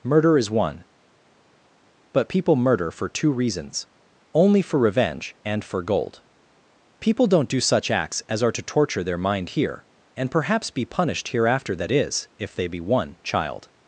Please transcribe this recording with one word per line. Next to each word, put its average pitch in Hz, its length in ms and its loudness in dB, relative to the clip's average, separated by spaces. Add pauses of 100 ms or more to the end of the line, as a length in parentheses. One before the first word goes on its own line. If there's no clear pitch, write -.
Murder 156 340 4
is 110 120 0
one, 98 340 -2 (1300)
but 127 160 2
people 180 260 2
murder 120 360 2
for 95 180 -6
two - 220 0
reasons 98 560 -4 (460)
only 196 280 6
for 160 180 -2
revenge 104 640 0
and 104 220 -4
for 95 160 -4
gold. 87 400 -2 (800)
People 226 280 2
don't 165 220 4
do 131 120 0
such - 280 0
acts 90 400 -2
as 110 140 -2
are 117 80 2
to 110 100 -8
torture 143 420 0
their 87 140 -2
mind 95 340 -2
here, 85 340 -4 (300)
and 131 160 -6
perhaps 180 400 -2
be 120 140 -4
punished - 440 -4
hereafter 117 460 0
that 85 160 -6
is, 123 360 -2 (100)
if - 180 -10
they 90 120 -2
be 85 140 -6
one, 87 420 -2
child. 73 460 -4 (200)